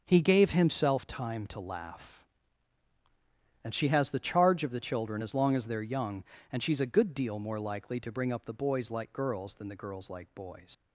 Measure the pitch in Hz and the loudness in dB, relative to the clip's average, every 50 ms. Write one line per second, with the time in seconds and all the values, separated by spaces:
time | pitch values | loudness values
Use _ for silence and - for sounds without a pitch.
0 | _ - 180 175 156 190 190 196 202 - - 180 175 156 - - 156 143 135 127 | _ 6 6 6 8 6 6 6 6 6 6 4 4 4 4 4 2 2 2 0
1 | - - - - 127 117 113 110 104 101 - 110 92 92 92 85 85 82 85 - | -2 -6 -8 -6 -6 -4 -4 -6 -6 -8 -10 -10 -8 -8 -8 -8 -8 -10 -14 -16
2 | - - - - _ _ _ _ _ _ _ _ _ _ _ _ _ _ _ _ | -20 -20 -20 -20 _ _ _ _ _ _ _ _ _ _ _ _ _ _ _ _
3 | _ _ _ _ _ _ _ _ _ _ _ _ - - - - 156 139 156 147 | _ _ _ _ _ _ _ _ _ _ _ _ -10 -6 -2 0 2 4 4 4
4 | 139 - - 127 - - - 175 180 185 185 160 151 131 120 120 - - 113 113 | 2 2 -2 -4 -4 0 4 6 6 6 6 2 -2 -4 -4 -6 -6 -4 -2 -2
5 | 113 107 107 107 113 107 - 135 135 139 135 131 110 113 117 110 110 110 127 135 | -2 -2 -4 -4 -4 -2 0 2 2 2 2 0 0 -2 -4 -4 -4 -4 -4 -4
6 | 123 104 101 95 - _ - - - _ - 123 - - 156 131 139 123 - 196 | -4 -4 -6 -8 -10 _ -20 -20 -14 _ -6 -4 -2 -2 0 0 -2 2 4 2
7 | 233 190 135 143 131 113 104 107 104 110 110 107 107 104 104 101 - _ 123 123 | 2 2 -2 -4 -4 -4 -4 -4 -4 -4 -4 -4 -4 -4 -4 -6 -6 _ -8 -6
8 | - 120 107 131 127 127 120 113 _ - 113 113 139 139 135 131 120 110 113 113 | -6 -6 -4 -2 -2 -2 -2 -4 _ -10 -8 -4 -2 -2 -2 -2 -4 -4 -6 -6
9 | 113 _ - - 135 135 113 92 95 101 - _ 104 101 101 95 - 101 98 95 | -6 _ -6 -4 -2 -2 -2 -4 -6 -10 -10 _ -10 -10 -10 -8 -8 -8 -8 -8
10 | 92 - 92 90 90 _ _ - 95 90 85 - 87 - - _ _ _ | -10 -10 -12 -12 -12 _ _ -14 -14 -14 -14 -16 -16 -16 -18 _ _ _